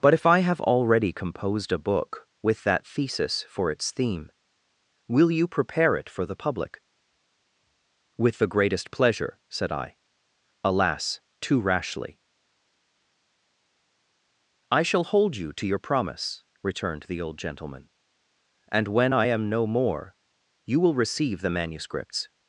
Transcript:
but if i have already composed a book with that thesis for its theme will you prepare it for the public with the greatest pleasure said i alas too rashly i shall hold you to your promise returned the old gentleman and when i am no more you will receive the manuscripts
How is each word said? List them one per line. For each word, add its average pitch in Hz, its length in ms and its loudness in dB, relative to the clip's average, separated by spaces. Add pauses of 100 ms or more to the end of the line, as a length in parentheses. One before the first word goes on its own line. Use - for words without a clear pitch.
but 143 140 8
if 156 100 -6
i 170 140 6
have 175 200 0
already 113 540 4
composed 98 580 -4
a 90 60 0
book - 500 -4 (140)
with 110 220 0
that 95 220 2
thesis - 640 -4
for 87 240 -2
its - 200 -6
theme 92 400 -4 (760)
will 151 220 6
you 165 180 0
prepare 151 480 0
it 71 140 -8
for - 160 -4
the 92 100 -8
public - 460 -6 (1400)
with 117 220 2
the 92 140 0
greatest 101 360 2
pleasure - 580 0
said - 240 -6
i 67 260 -8 (680)
alas 92 580 0 (180)
too 131 220 0
rashly 92 580 -2 (2500)
i 156 140 2
shall 180 180 0
hold 202 340 2
you 78 180 -6
to - 120 -6
your 95 140 0
promise - 640 -4 (180)
returned 87 460 -4
the 87 120 -4
old 80 160 -8
gentleman 71 540 -10 (800)
and 107 180 0
when 123 280 2
i 117 140 4
am 110 260 0
no 113 160 0
more 107 480 -2 (500)
you 135 160 0
will 175 140 4
receive 113 480 0
the 92 80 0
manuscripts 82 760 -6 (200)